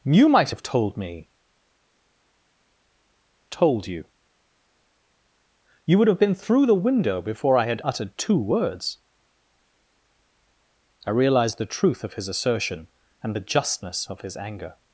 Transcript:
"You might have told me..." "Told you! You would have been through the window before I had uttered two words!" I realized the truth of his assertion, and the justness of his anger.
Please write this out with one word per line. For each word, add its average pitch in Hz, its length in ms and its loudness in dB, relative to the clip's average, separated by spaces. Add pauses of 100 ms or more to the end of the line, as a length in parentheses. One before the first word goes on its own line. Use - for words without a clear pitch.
"You 196 260 6
might 214 200 4
have - 140 -8
told 110 320 -2
me..." 87 340 -10 (2250)
"Told 123 380 0
you! 85 180 -8 (1800)
You 175 120 4
would 220 100 6
have 190 120 2
been 202 160 4
through 262 320 2
the 214 80 4
window 175 460 0
before 117 360 0
I 113 80 4
had 117 180 -4
uttered 120 340 -6
two 196 220 0
words!" 107 600 -4 (2000)
I 107 60 -4
realized 123 480 0
the 110 80 -4
truth - 380 -2
of 107 120 -12
his 95 120 -10
assertion, 98 600 -4 (340)
and 110 140 -6
the 107 40 -4
justness - 680 -6
of 95 120 -14
his 95 140 -12
anger. 98 400 -12 (180)